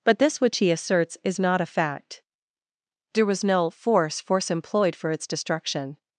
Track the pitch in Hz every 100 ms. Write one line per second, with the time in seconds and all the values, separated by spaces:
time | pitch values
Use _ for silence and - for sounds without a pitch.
0 | - 220 294 - 240 - 185 165 - 185
1 | 165 - 185 185 185 180 165 - 156 139
2 | _ - _ _ _ _ _ _ _ _
3 | _ 220 208 196 196 185 165 - 233 208
4 | 156 - - 190 - 170 - 208 190 -
5 | 160 160 - 156 - 160 - 151 135 143
6 | _